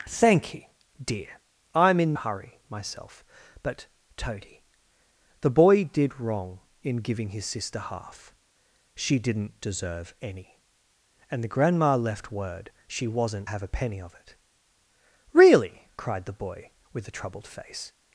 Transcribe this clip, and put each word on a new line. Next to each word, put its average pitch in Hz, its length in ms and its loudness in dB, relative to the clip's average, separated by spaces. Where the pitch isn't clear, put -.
"Thankee, - 600 2
dear; - 380 -8
I'm 175 240 6
in 160 140 4
hurry, 104 460 -8
myself. - 560 -14
But, - 240 -8
Toady, - 480 -10
the 143 80 2
boy 180 340 8
did 143 360 -2
wrong 98 420 -6
in 123 140 -4
giving 110 320 -4
his 101 160 -10
sister - 340 -8
half; - 540 -14
she - 240 0
didn't 107 400 -4
deserve 87 600 -8
any; 92 400 -14
and 120 140 -4
the 113 60 -6
grandma 151 480 2
left 113 340 -4
word 95 400 -8
she - 200 -6
wasn't 110 420 -4
have 104 180 -8
a 95 60 -10
penny 104 340 -6
of 85 120 -18
it." - 220 -20
"Really?" 294 640 8
cried 95 300 -6
the 98 60 -10
boy, 90 400 -12
with 104 160 -10
a 113 40 -14
troubled 98 360 -12
face. - 440 -16